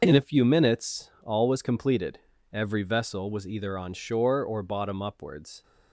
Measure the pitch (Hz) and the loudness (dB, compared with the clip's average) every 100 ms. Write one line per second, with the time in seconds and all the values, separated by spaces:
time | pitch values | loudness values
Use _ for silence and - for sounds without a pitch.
0 | 233 143 - 147 120 156 135 117 - - | 8 6 6 4 6 6 4 2 -4 -12
1 | - _ - 107 120 131 - 117 135 120 | -14 _ -4 0 2 0 -2 -2 0 0
2 | 82 - _ _ _ 104 107 107 95 113 | -2 -10 _ _ _ -6 -2 -2 0 -2
3 | 117 98 101 104 92 107 98 95 90 90 | -2 -8 -6 -8 -8 -8 -6 -6 -8 -10
4 | - 113 123 139 127 110 92 101 101 95 | -4 0 2 0 -2 -6 -4 -4 -4 -4
5 | 101 - 73 73 - - _ _ _ | -6 -8 -14 -14 -16 -20 _ _ _